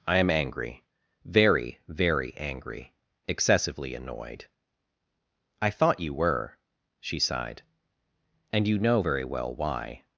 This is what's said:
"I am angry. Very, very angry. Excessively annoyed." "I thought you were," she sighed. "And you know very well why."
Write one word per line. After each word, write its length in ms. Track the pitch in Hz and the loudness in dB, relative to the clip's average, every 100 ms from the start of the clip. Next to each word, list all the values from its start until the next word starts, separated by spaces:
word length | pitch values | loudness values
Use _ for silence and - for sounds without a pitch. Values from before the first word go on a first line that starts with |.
| - | 2
"I 100 | 92 | 4
am 120 | 90 | 4
angry. 540 | 80 67 64 58 60 _ _ _ _ | 2 -2 -4 -8 -10 _ _ _ _
Very, 560 | - 101 107 76 60 - - | 2 6 6 4 -2 -12 -14
very 460 | 80 87 73 64 | 0 2 2 -2
angry. 580 | - 73 65 64 57 60 _ _ _ - | -8 -8 -8 -10 -14 -14 _ _ _ -8
Excessively 680 | 87 - 95 - 73 67 | -2 2 2 2 -6 -8
annoyed." 500 | 62 64 57 57 57 - _ _ _ _ _ _ _ _ _ _ _ | -8 -10 -10 -10 -14 -18 _ _ _ _ _ _ _ _ _ _ _
"I 80 | 107 | -2
thought 300 | - 160 - | 2 2 2
you 140 | 80 | -4
were," 440 | 69 85 64 55 - _ _ _ _ | 0 2 2 -4 -12 _ _ _ _
she 200 | - 78 | -8 -4
sighed. 420 | - 64 57 57 _ _ _ _ _ _ _ _ _ | -2 -2 -6 -12 _ _ _ _ _ _ _ _ _
"And 160 | 107 104 | 0 2
you 120 | 107 | 2
know 220 | 113 120 | 2 2
very 260 | 82 69 | 2 -2
well 300 | 64 65 62 | -2 -4 -6
why." 480 | 64 76 62 55 58 _ | -4 -4 -4 -6 -14 _